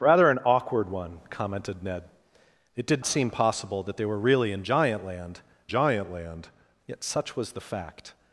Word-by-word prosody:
"Rather 170 0 +9
an 130 - +1
awkward 120 -5 +3
one," 90 -3 -8
commented 100 -2 -6
Ned. 90 -2 -6 0.7
It 125 0 -6
did 145 -4 +2
seem 135 -6 +2
possible 110 -3 0
that 100 +1 -8
they 110 - -2
were 105 0 -2
really 120 -2 +4
in 95 0 -7
giant 110 - +2
land 90 -1 -11 0.3
giant 110 - +1
land, 85 -2 -11 0.4
yet - - -12
such - - -3
was - - -4
the - - -10
fact. - - -10
100 Hz, 175 wpm, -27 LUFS, 90-125 Hz, 0.7 s, Rather